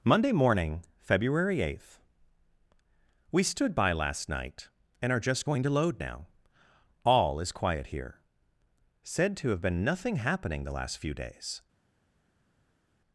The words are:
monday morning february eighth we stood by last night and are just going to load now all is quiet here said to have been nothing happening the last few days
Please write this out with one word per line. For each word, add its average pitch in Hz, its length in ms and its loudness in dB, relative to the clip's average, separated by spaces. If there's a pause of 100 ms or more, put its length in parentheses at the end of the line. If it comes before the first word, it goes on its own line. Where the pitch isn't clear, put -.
monday 220 280 4
morning 98 500 4 (160)
february 143 640 0
eighth - 380 -6 (1300)
we 185 120 4
stood 220 320 0
by 95 180 4
last 73 360 -2
night 65 400 -6 (300)
and 123 120 0
are 123 80 2
just 127 260 -2
going 143 220 0
to 143 60 0
load 143 280 0
now 64 280 -8 (800)
all 87 360 4
is 90 100 -4
quiet 80 360 -2
here 64 340 -10 (840)
said 190 360 -2
to 135 100 -2
have 95 120 0
been 90 220 0
nothing 185 320 -2
happening 104 480 -2
the 69 160 -6
last 64 200 -8
few 76 160 -6
days - 480 -12 (1500)